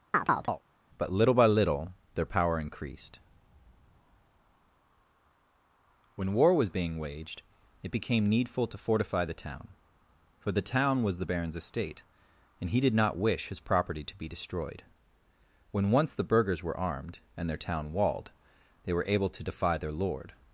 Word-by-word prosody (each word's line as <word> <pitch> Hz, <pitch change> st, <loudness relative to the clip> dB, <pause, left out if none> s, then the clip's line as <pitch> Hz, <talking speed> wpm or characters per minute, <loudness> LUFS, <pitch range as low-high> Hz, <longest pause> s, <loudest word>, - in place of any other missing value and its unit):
But -, -, -3 dB
little 115 Hz, +6 st, +6 dB
by 120 Hz, -1 st, +9 dB
little 95 Hz, -6 st, +3 dB, 0.2 s
their -, -, -1 dB
power 85 Hz, -4 st, +1 dB
increased. 75 Hz, -1 st, -10 dB, 3.0 s
When 95 Hz, +1 st, -3 dB
war 170 Hz, +10 st, +7 dB
was 120 Hz, -, +3 dB
being 85 Hz, -2 st, -3 dB
waged, 75 Hz, +1 st, -8 dB, 0.4 s
it -, -, -9 dB
became 110 Hz, -3 st, +1 dB
needful 120 Hz, +2 st, +1 dB
to 95 Hz, -, -10 dB
fortify 100 Hz, -5 st, +1 dB
the 80 Hz, -, -6 dB
town; -, -, -12 dB, 0.7 s
for -, -, -3 dB
the -, -, +1 dB
town 135 Hz, 0 st, +2 dB
was 100 Hz, -5 st, 0 dB
the 95 Hz, -, -4 dB
baron's 85 Hz, -2 st, -3 dB
estate, 85 Hz, -, -3 dB, 0.6 s
and 90 Hz, -, -5 dB
he 125 Hz, -, +4 dB
did 130 Hz, -3 st, +4 dB
not 110 Hz, -5 st, +3 dB
wish 110 Hz, +4 st, 0 dB
his -, -, -6 dB
property 85 Hz, -4 st, 0 dB
to 100 Hz, -, -10 dB
be 80 Hz, -, -8 dB
destroyed. 85 Hz, +2 st, -7 dB, 0.9 s
When 100 Hz, 0 st, +1 dB
once 145 Hz, +4 st, +5 dB
the -, -, -1 dB
burghers 100 Hz, -6 st, +3 dB
were 85 Hz, -, -3 dB
armed 85 Hz, -1 st, -5 dB, 0.2 s
and 85 Hz, -, -3 dB
their 80 Hz, 0 st, -3 dB
town 75 Hz, -3 st, -5 dB
walled 100 Hz, +4 st, 0 dB, 0.5 s
they 90 Hz, -, -1 dB
were 85 Hz, -, 0 dB
able 100 Hz, -2 st, +2 dB
to -, -, -10 dB
defy -, -, 0 dB
their 75 Hz, -, -6 dB
lord. 90 Hz, -4 st, -4 dB
95 Hz, 155 wpm, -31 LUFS, 85-110 Hz, 3.0 s, by